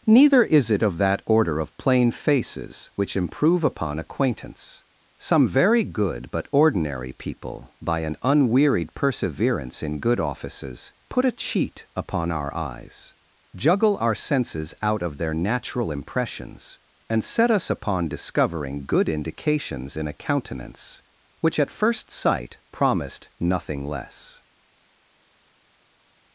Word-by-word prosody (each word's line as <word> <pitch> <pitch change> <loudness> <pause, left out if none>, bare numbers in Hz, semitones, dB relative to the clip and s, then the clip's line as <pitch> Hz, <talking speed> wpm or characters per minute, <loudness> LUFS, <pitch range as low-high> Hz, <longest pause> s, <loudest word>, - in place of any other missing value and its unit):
Neither 260 +3 +9
is 145 - +4
it 105 - +3
of 100 -7 +1
that 100 +2 +2
order 110 -9 +3
of 80 - -5
plain 125 -2 +4
faces 140 0 -2
which 100 -1 -2
improve 150 - +2
upon 80 - -1
acquaintance. 125 - -4 0.4
Some - - +4
very 215 - +4
good 90 - -3
but - - -4
ordinary 80 - +2
people, - - -10
by 85 -1 -1
an 80 -1 -4
unwearied 130 - +3
perseverance 120 - -1
in 75 -1 -3
good 120 +7 +1
offices, 70 -3 -6 0.2
put 250 - +1
a 260 - +3
cheat - - -3
upon 85 0 -3
our 75 -3 -3
eyes: 75 -7 -8 0.4
juggle 195 - +4
our 115 -1 +1
senses 105 - -2
out 105 -2 0
of 80 -5 -4
their 80 0 -2
natural 115 +3 -1
impressions; 70 -2 -6 0.3
and 110 -1 +1
set 230 +1 +3
us 210 -5 +2
upon 90 -5 -1
discovering 70 -5 -2
good - - +2
indications 80 - -3
in 80 0 -3
a 75 - -8
countenance, 65 -2 -5 0.4
which 160 -1 +2
at 145 - +3
first 220 +1 0
sight - - -1
promised - - -1
nothing 85 -5 -2
less. 75 0 -9
100 Hz, 130 wpm, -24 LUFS, -, 0.4 s, Neither